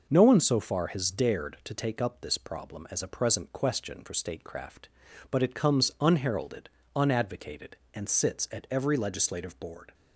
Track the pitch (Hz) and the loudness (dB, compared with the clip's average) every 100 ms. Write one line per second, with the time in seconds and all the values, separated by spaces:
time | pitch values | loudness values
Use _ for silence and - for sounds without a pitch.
0 | _ 156 226 220 - 113 - 95 85 98 | _ 8 10 8 6 0 0 -4 -2 -4
1 | 90 98 123 95 73 - - 113 113 110 | -6 0 2 2 -4 -12 -12 -6 -6 -4
2 | 120 - 76 - - 78 71 - 82 101 | -6 -6 -4 -4 -4 -10 -10 -14 -12 -10
3 | 95 - 120 107 - - 135 - - - | -10 -2 2 2 -2 -2 -2 -2 -10 -14
4 | - - - 82 - 65 67 - - _ | -8 -6 -6 -8 -10 -10 -10 -16 -20 _
5 | - - - 131 127 - 151 143 - - | -20 -20 -4 0 0 2 2 4 0 2
6 | 151 170 131 98 67 - - _ _ 139 | 4 4 2 -4 -6 -12 -16 _ _ 0
7 | 143 123 107 92 - 76 - - _ - | 2 2 -2 -8 -12 -14 -16 -20 _ -10
8 | 101 - 127 - - 107 - 131 139 147 | -4 0 -2 -2 -8 -10 -4 -2 0 0
9 | 104 98 - 87 87 - 85 82 - _ | -2 -2 -4 -4 -8 -12 -14 -14 -20 _
10 | _ | _